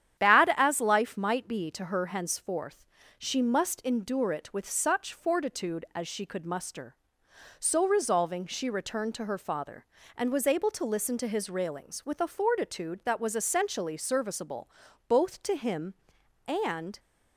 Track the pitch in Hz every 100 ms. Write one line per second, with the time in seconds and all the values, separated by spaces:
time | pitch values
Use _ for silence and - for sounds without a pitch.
0 | _ _ 202 226 339 - 277 285 220 208
1 | 233 - 196 254 - 226 160 - 175 190
2 | 180 190 175 - - 175 - - _ _
3 | - _ - 262 240 254 359 - 262 240
4 | 190 262 220 156 - 202 - - 302 381
5 | - - 339 349 285 - 180 165 - 175
6 | 170 - 196 190 165 180 - - 120 _
7 | _ _ _ - - - - 311 381 403
8 | 233 180 170 180 185 - 254 202 - 220
9 | 214 220 214 196 - 151 143 - _ _
10 | - - 247 277 277 330 427 - 226 214
11 | - 240 240 214 202 185 180 143 - -
12 | - 294 339 - 427 466 - - 165 185
13 | - 226 226 214 - 349 403 - 170 156
14 | - 254 214 - 156 131 - - - _
15 | _ 240 370 - - 370 233 165 175 -
16 | _ _ _ _ - 339 339 165 165 -
17 | _ _ _